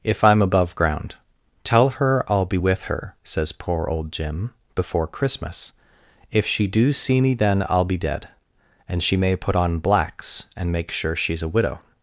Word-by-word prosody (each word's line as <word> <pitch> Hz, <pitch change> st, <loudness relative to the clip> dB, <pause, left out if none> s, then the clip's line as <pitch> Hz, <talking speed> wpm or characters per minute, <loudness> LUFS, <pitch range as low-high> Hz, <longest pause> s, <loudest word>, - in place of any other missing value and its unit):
'If 110 Hz, -1 st, -2 dB
I'm 105 Hz, 0 st, +8 dB
above 95 Hz, -2 st, +2 dB
ground, 80 Hz, -2 st, -1 dB, 0.5 s
tell 120 Hz, +3 st, +5 dB
her 135 Hz, -1 st, +1 dB
I'll 100 Hz, -2 st, +2 dB
be 90 Hz, -, -2 dB
with 95 Hz, +1 st, +1 dB
her,' -, -, -7 dB
says 80 Hz, +1 st, +2 dB
poor 85 Hz, -2 st, -4 dB
old 80 Hz, -1 st, -4 dB
Jim, 80 Hz, +9 st, -5 dB, 0.2 s
'before 85 Hz, -3 st, -2 dB
Christmas. 135 Hz, -, -2 dB, 0.6 s
If 110 Hz, -1 st, +2 dB
she 105 Hz, -, +1 dB
do 115 Hz, +8 st, +3 dB
see 130 Hz, -1 st, +4 dB
me 130 Hz, 0 st, +3 dB
then 100 Hz, -5 st, +1 dB
I'll 90 Hz, 0 st, +3 dB
be 90 Hz, 0 st, -2 dB
dead, -, -, -5 dB, 0.6 s
and 85 Hz, -1 st, -3 dB
she 95 Hz, -, +4 dB
may 95 Hz, 0 st, +2 dB
put 100 Hz, +1 st, -3 dB
on 85 Hz, -2 st, +1 dB
blacks -, -, 0 dB
and 90 Hz, -2 st, -4 dB
make 85 Hz, 0 st, -4 dB
sure 80 Hz, +1 st, -2 dB
she's 80 Hz, 0 st, -1 dB
a 80 Hz, -, -4 dB
widow.' 115 Hz, +7 st, 0 dB
95 Hz, 185 wpm, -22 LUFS, 85-110 Hz, 0.6 s, I'm